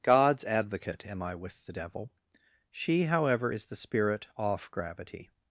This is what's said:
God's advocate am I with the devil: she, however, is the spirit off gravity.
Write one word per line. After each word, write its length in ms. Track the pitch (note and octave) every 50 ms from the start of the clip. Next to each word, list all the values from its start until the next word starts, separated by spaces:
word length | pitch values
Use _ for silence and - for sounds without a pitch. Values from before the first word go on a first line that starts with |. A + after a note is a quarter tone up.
| -
God's 400 | B2+ B2+ C3 C3+ C#3+ C#3+ B2+ -
advocate 600 | G#2+ A2 A2 G#2+ G#2 G#2 F#2 - G#2 - - -
am 160 | G2 G2+ F#2
I 140 | F2 F2+ F2+
with 300 | E2+ F2+ F#2 - - -
the 80 | -
devil: 380 | E2 F2+ E2+ F2 - B2 G#2+ A#2+ _ _ _ _ - _ _ _ _ _ _ _
she, 340 | _ - - - E3 F3 F3
however, 480 | D#3 E3+ E3 D#3 C#3 B2 A#2 B2 A#2
is 160 | A2+ G#2+ -
the 100 | _ G#2+
spirit 520 | - - _ - A2 G#2 G#2 G#2 G#2+ - - _
off 340 | - G#2+ G#2 G2+ F#2 - -
gravity. 600 | - F2+ F2 E2+ E2+ - F#2 - - - - _ _ _ _ _